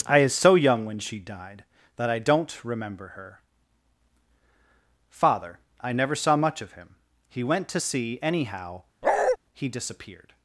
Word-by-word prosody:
"I 145 +1 +7
is 135 -3 +4
so 185 +1 +8
young 130 -10 +4
when 110 -1 -9
she 110 +1 -7
died 100 +1 -16 0.3
that 120 0 -2
I 115 -1 0
don't 150 +6 +1
remember 110 -5 -8
her." - - -18 1.7
"Father?" 85 0 0 0.2
"I 125 0 -5
never 135 +4 0
saw 150 0 +3
much 155 -1 0
of 105 -6 -14
him. - - -22 0.3
He 125 - -7
went 175 +9 -1
to 180 - -2
sea 125 -7 -3
anyhow, 100 - -4 0.7
he - - -6
disappeared." - - -11
120 Hz, 150 wpm, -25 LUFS, 105-150 Hz, 1.7 s, so